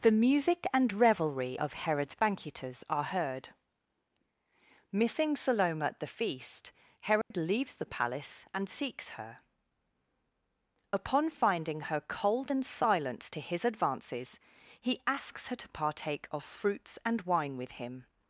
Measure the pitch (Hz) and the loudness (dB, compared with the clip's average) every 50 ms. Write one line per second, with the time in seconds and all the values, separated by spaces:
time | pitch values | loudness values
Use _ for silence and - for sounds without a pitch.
0 | - 226 214 214 226 254 277 294 277 349 349 - - - - 269 262 226 190 202 | 6 6 6 8 6 6 6 6 4 4 2 2 0 0 2 4 4 2 6 6
1 | 240 233 214 - 160 151 139 131 127 127 127 - 147 143 - - - 165 151 143 | 6 6 8 6 2 0 0 0 -2 -2 -2 -2 -4 -4 -4 -4 0 0 2 2
2 | 143 - - _ 220 214 196 - - 151 - - 135 127 127 - - - 165 147 | 0 -2 0 _ 0 0 0 -2 -6 -10 -10 -8 -10 -8 -8 -10 -4 -2 -2 -2
3 | 147 - 185 185 160 135 131 131 - - - _ _ _ _ _ _ _ _ _ | -2 -2 -2 -2 -2 -2 -4 -8 -10 -14 -20 _ _ _ _ _ _ _ _ _
4 | _ _ _ _ _ _ _ _ _ _ _ _ _ _ _ _ _ _ - 202 | _ _ _ _ _ _ _ _ _ _ _ _ _ _ _ _ _ _ 0 2
5 | 226 233 - - 311 302 294 - - 269 240 214 190 170 160 160 151 - - _ | 2 2 2 0 0 0 0 0 2 2 2 4 2 2 2 0 -2 -2 -2 _
6 | 156 139 - - 233 202 139 127 - - - - - - _ _ _ _ _ _ | -10 -10 -4 -4 -2 -2 -2 -4 -4 -4 -4 -4 -6 -10 _ _ _ _ _ _
7 | - - 214 214 220 _ - 180 160 165 202 240 269 - - - - - - - | 0 2 2 2 2 _ -2 -2 0 0 0 0 0 -4 -6 -8 -8 -8 -2 -2
8 | 123 120 123 143 143 - - - - - - 190 196 190 - - 285 247 - - | -2 -2 -2 -4 -6 -8 -8 -10 -12 -8 -6 -4 -4 -2 -2 -4 -4 -4 -4 -6
9 | - - - - 110 113 120 - _ _ _ _ _ _ _ _ _ _ _ _ | -8 -8 -8 -10 -12 -12 -14 -18 _ _ _ _ _ _ _ _ _ _ _ _
10 | _ _ _ _ _ _ _ _ _ _ _ _ _ _ _ _ _ _ - 196 | _ _ _ _ _ _ _ _ _ _ _ _ _ _ _ _ _ _ -4 -4
11 | _ - 254 277 311 320 - - 254 208 185 165 160 160 151 156 147 - 160 147 | _ 2 2 2 2 0 0 2 2 2 2 2 -2 -2 -4 -4 -2 -2 -2 -2
12 | _ - - - - 202 220 254 269 - 277 269 254 - - - 247 226 202 170 | _ -6 -6 0 2 2 2 2 0 0 0 0 0 0 0 2 4 4 4 4
13 | 143 127 117 - - - - 156 - - 175 170 - 240 214 - 175 147 131 107 | 2 -2 -4 -4 -8 -8 -8 -8 -6 -4 -4 0 0 -2 0 2 0 0 0 -2
14 | - - 131 120 127 - - - _ _ _ - - - - _ - 247 233 - | -6 -6 -6 -6 -6 -8 -12 -14 _ _ _ -20 -20 -20 -20 _ -4 -2 -2 -2
15 | _ - 269 277 - - - - - - 254 - - - - - 156 151 151 - | _ -4 -4 -2 -4 -6 -4 -4 -6 -6 -6 -8 -8 -12 -6 -2 -2 -2 -2 -2
16 | - 156 147 143 - - - 147 - - - - - 202 202 - _ - - - | -4 -4 -6 -6 -6 -8 -8 -8 -8 -10 -14 0 0 0 0 0 _ -6 -8 -4
17 | _ 226 233 220 175 180 180 165 147 143 135 123 123 - - - 123 123 127 127 | _ -2 -2 0 0 2 0 2 2 -2 -4 -6 -8 -8 -8 -10 -8 -8 -8 -12
18 | 123 _ _ _ _ | -14 _ _ _ _